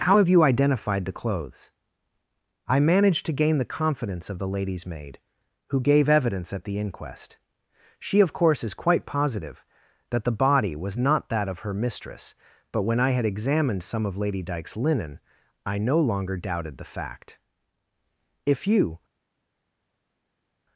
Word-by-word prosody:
"How 195 Hz, +3 st, +6 dB
have 205 Hz, -4 st, +6 dB
you 180 Hz, -2 st, +8 dB
identified 130 Hz, -8 st, +2 dB
the 95 Hz, +1 st, -7 dB
clothes?" 90 Hz, -, -5 dB, 1.0 s
"I 130 Hz, -, +4 dB
managed 180 Hz, +4 st, +4 dB
to 155 Hz, -2 st, -1 dB
gain 155 Hz, 0 st, +3 dB
the 130 Hz, -, -3 dB
confidence 125 Hz, -, -2 dB
of 100 Hz, -, -6 dB
the 95 Hz, -, -4 dB
lady's 95 Hz, -2 st, -3 dB
maid, 75 Hz, -6 st, -11 dB, 0.5 s
who 135 Hz, -2 st, 0 dB
gave 145 Hz, +2 st, +5 dB
evidence 120 Hz, -, +2 dB
at 95 Hz, -1 st, -7 dB
the 100 Hz, -1 st, -4 dB
inquest. 105 Hz, -2 st, -8 dB, 0.6 s
She, 200 Hz, -, +1 dB
of 190 Hz, -6 st, +6 dB
course, 160 Hz, -5 st, +3 dB
is 105 Hz, -5 st, -2 dB
quite 175 Hz, 0 st, +1 dB
positive 130 Hz, -, -3 dB, 0.5 s
that 120 Hz, -2 st, -1 dB
the 120 Hz, -2 st, -1 dB
body 135 Hz, -, +3 dB
was 95 Hz, +8 st, -5 dB
not 145 Hz, +4 st, +2 dB
that 105 Hz, -4 st, -1 dB
of 95 Hz, -, -7 dB
her 105 Hz, -2 st, -5 dB
mistress, 115 Hz, +3 st, -4 dB, 0.4 s
but 110 Hz, -, -1 dB
when 115 Hz, +3 st, +1 dB
I 130 Hz, +1 st, +3 dB
had 125 Hz, -3 st, +1 dB
examined 110 Hz, -, 0 dB
some 110 Hz, +5 st, +1 dB
of 100 Hz, -1 st, -5 dB
Lady 100 Hz, -2 st, -3 dB
Dyke's 85 Hz, +1 st, -4 dB
linen 115 Hz, -, -1 dB, 0.5 s
I 100 Hz, +1 st, -3 dB
no 130 Hz, +10 st, +2 dB
longer 100 Hz, -, -1 dB
doubted 85 Hz, -6 st, -6 dB
the -, -, -13 dB
fact." -, -, -10 dB, 1.1 s
"If 145 Hz, +5 st, +1 dB
you 195 Hz, -, +2 dB
115 Hz, 160 wpm, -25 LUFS, 95-145 Hz, 1.1 s, you